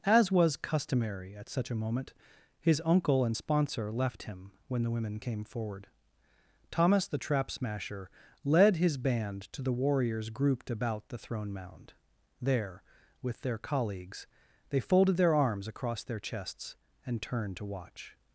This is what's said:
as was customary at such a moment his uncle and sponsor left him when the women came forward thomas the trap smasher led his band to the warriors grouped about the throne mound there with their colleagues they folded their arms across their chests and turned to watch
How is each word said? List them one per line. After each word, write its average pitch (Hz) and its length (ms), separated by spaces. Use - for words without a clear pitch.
as 214 260
was 170 260
customary 107 760
at 123 140
such - 200
a 120 60
moment 113 380
his 151 240
uncle 156 400
and 117 140
sponsor 139 560
left 120 340
him 95 280
when 123 160
the 117 80
women 110 260
came 110 240
forward 107 460
thomas 185 380
the 147 100
trap 139 320
smasher 104 580
led 175 320
his 160 200
band 113 460
to 135 100
the 127 100
warriors 120 580
grouped 135 400
about 110 380
the 120 100
throne 107 340
mound 92 420
there 110 440
with 123 180
their 120 180
colleagues 101 680
they 139 100
folded 185 360
their 170 180
arms 110 320
across 117 380
their 110 160
chests - 560
and 120 160
turned 107 340
to 107 80
watch - 520